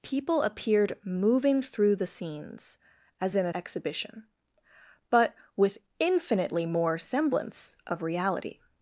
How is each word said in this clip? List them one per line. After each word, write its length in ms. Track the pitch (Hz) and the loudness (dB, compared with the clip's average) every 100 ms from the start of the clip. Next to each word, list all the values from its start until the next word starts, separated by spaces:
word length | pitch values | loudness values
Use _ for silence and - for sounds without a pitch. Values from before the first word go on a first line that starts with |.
People 380 | - 269 277 330 | -4 -4 0 0
appeared 560 | 208 214 - 214 202 - | 0 -2 2 2 2 -2
moving 580 | 185 180 202 254 277 269 | -6 0 2 4 4 2
through 340 | 254 - 208 | 0 2 2
the 120 | 196 180 | 4 -2
scenes, 720 | - 165 151 - - - - _ _ _ _ | -4 -6 -8 -12 -10 -10 -10 _ _ _ _
as 160 | 190 | -2
in 100 | 196 | 0
a 40 | 180 | 0
exhibition, 720 | 175 - 175 156 156 - 226 - _ _ _ _ - - _ _ | -4 -6 -6 -4 -6 -10 -14 -20 _ _ _ _ -20 -20 _ _
but 260 | 240 233 - _ - | 4 4 -2 _ 2
with 220 | 196 - _ _ | 2 0 _ _
infinitely 680 | 330 370 - 190 175 170 165 | 0 0 2 0 0 -2 0
more 320 | 170 165 165 | 0 0 -2
semblance 800 | - 254 311 - - - - - - | -2 0 2 0 -2 -8 -8 -10 -8
of 160 | 165 | -4
reality. 580 | 165 175 190 180 - - _ _ | -2 -2 -2 -2 -6 -14 _ _